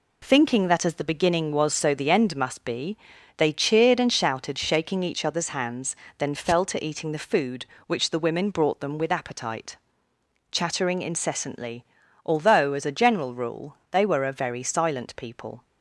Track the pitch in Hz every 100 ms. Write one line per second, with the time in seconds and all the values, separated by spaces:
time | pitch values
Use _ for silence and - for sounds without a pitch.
0 | _ _ - 269 311 220 185 170 175 -
1 | 156 160 180 170 156 147 151 - 156 139
2 | 139 190 220 139 127 - - 117 160 220
3 | - - - - 156 147 - 220 240 247
4 | 247 - 160 131 - 135 - 160 160 190
5 | 180 - 156 156 165 143 120 123 131 -
6 | - _ 147 143 - 170 185 - 156 151
7 | 156 151 - 202 131 123 - - - 170
8 | - 165 160 170 202 175 147 - 143 151
9 | 160 170 - - 117 113 - - _ _
10 | _ _ _ _ _ - 170 - 180 180
11 | 156 170 - 143 139 - 120 117 _ _
12 | _ _ - 156 180 202 143 139 147 143
13 | 190 208 127 123 120 110 143 - _ 185
14 | 208 151 135 135 127 120 131 - 165 135
15 | 113 - 117 - 113 117 _ _